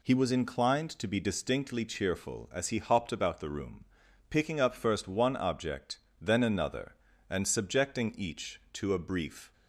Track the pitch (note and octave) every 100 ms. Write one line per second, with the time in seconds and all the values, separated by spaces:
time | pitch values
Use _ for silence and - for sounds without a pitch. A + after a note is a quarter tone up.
0 | - C3 B2+ B2+ A#2+ - A#2+ C#3 D#3 -
1 | G#2+ G2 G2 - - C3 C#3 A#2+ A2+ -
2 | G2 D#2+ - A1+ A1+ D2 - A2 - A#2
3 | - G#2 F#2 - D#2 D2 B1+ A1 - _
4 | _ _ _ D#3 D3+ D#3 B2+ - A#2 G#2
5 | - F#2+ B2+ C3+ F2+ D2+ E2 C#2 - -
6 | _ _ E2 A2+ A#2 G2 C#2+ A#1 G1+ -
7 | _ _ _ F#2+ G2 - F#2+ C3 C#3 -
8 | A2+ - F#2 D2+ - - _ - G2 F#2+
9 | D#2+ F#2 D2 - - _